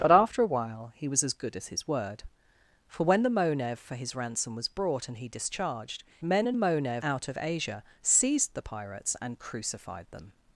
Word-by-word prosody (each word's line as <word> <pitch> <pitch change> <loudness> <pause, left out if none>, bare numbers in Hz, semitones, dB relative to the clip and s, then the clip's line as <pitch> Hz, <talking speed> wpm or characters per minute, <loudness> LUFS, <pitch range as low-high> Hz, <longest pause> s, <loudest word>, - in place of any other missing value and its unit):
But 155 - +6
after 220 +7 +9
a 235 - +5
while 115 - -4
he 150 - -6
was 140 0 +5
as 135 -4 -1
good - - -7
as - - -8
his - - -4
word; - - -3 0.6
for 170 - -3
when 190 +4 +6
the 255 - +4
monev 150 - +1
for 130 - -13
his 125 -1 -6
ransom 120 -2 -3
was 115 -1 -1
brought 185 -10 -2
and 125 -2 -10
he 125 +2 -9
discharged, - - -5 0.2
men 195 +7 +3
and 245 0 0
monev 150 - +1
out 140 -2 -2
of 135 - -6
Asia, 155 -10 -3 0.2
seized 275 +2 +6
the - - -7
pirates 100 -2 -4
and 120 0 -8
crucified 115 -3 -7
them. 85 +7 -17
130 Hz, 200 wpm, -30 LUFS, 120-180 Hz, 0.6 s, after